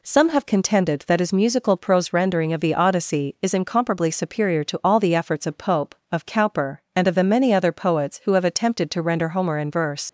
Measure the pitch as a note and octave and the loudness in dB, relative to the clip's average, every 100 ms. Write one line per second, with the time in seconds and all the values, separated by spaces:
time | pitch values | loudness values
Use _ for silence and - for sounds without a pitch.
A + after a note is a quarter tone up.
0 | - - E4 D4 - G3 - G#3 E3+ D3 | 2 2 2 0 0 -2 2 0 0 -2
1 | - F3 F3 F#3+ A3+ B3 A3+ F#3+ - F#3 | 0 0 0 0 0 0 0 -2 2 0
2 | F3 F3 F#3+ F3 D#3+ E3 D#3+ D#3 F3+ F#3 | 2 -2 0 0 -2 -2 -2 2 2 0
3 | - D3+ C#3 - F#3+ F#3+ F#3 A#3 B3 F#3 | -2 -2 -4 -4 -2 -2 0 -2 -2 -2
4 | E3 - E3+ - G#3 D#3+ D3+ - F#3 G#3+ | -2 -2 -6 -2 0 0 -2 -2 2 2
5 | F#3 E3 - D#3 E3 - - E3 C#3+ - | 2 0 0 -4 -4 -6 -2 -2 -2 -12
6 | _ E3 - A3 G#3+ - C#3 C#3+ _ F#3 | _ -6 -2 0 0 0 -4 -8 _ 0
7 | F#3 F3+ F#3 A#3 C4 G3 E3+ - F#3 D#3+ | 2 2 2 4 4 4 2 0 0 0
8 | C#3+ - - F#3+ F3+ - A#3 A#3 D#3+ F3 | -2 -4 0 2 2 0 -2 -2 -4 -2
9 | E3 E3+ E3 F#3 F#3 D3+ D3 E3+ D#3 C#3+ | -2 0 0 -2 -2 -2 -2 -2 -2 -4
10 | - | -8